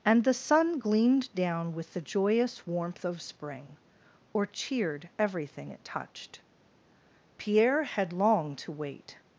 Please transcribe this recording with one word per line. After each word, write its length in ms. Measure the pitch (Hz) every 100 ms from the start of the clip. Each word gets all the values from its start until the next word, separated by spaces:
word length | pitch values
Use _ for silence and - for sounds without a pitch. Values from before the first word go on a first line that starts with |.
And 200 | 208 233
the 100 | 240
sun 460 | 254 - 302 330 320
gleamed 540 | 214 214 233 269 247
down 380 | 185 180 170 165
with 200 | 165 165
the 80 | 180
joyous 680 | 151 196 196 226 247 - -
warmth 380 | 170 170 175
of 180 | 175 170
spring 560 | - - 147 135 143 151 _ _ _ _ _
or 140 | 208 202
cheered 640 | - - 262 180 147 170 -
everything 520 | 208 185 147 - 143
it 120 | 127
touched. 580 | - - - - - - _ _ _ _ _ _ _ _ _ -
Pierre 460 | 208 208 233 294
had 280 | 277 - 185
long 440 | 175 208 202 151 143
to 140 | -
wait. 460 | 147 143 131 - - _